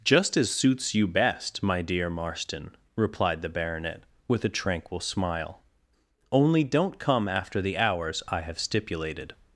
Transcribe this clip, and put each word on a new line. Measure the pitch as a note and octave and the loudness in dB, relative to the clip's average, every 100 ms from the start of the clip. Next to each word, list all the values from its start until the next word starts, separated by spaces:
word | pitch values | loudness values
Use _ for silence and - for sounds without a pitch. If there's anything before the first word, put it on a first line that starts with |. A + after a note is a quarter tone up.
"Just | - D3+ G3 | 6 4 4
as | E3 A#2 | 0 0
suits | - C3 C3 - | 2 2 2 0
you | G#2+ G2+ | 0 2
best, | F2+ A#2+ - - - | 4 2 0 -8 -2
my | G2+ F2+ | 0 0
dear | E2+ F2+ F2 | 0 -2 -2
Marston," | E2 E2 D#2+ - D2+ D2 - _ | -4 -6 -6 -8 -10 -12 -18 _
replied | - A2 - F#2 D#2+ | -2 -2 2 0 0
the | E2 | -4
baronet, | E2+ E2 E2 D#2+ - - _ - | -4 -4 -4 -6 -8 -16 _ -2
with | A#2 | 0
a | A2 | 0
tranquil | - G2 E2+ - F2 | -2 -2 -2 -4 -8
smile; | - - F#2 E2 D#2+ - _ _ _ _ _ _ _ | -4 -2 -2 -2 -6 -12 _ _ _ _ _ _ _
"only | C3+ D3 D#3+ | 4 6 4
don't | C#3 C#3+ F#3+ - | 4 2 2 -2
come | - B2+ G2+ | 2 2 2
after | F#2+ F#2 G#2 | -2 -2 -2
the | F#2+ F#2+ | -2 0
hours | A2+ F2+ D#2+ D#2+ - | 0 0 -2 -6 -4
I | F2 | -4
have | D#2+ E2 | -4 -6
stipulated." | - A2 - E2 D#2+ D2+ C2+ - _ | -2 -2 -2 -4 -4 -6 -12 -16 _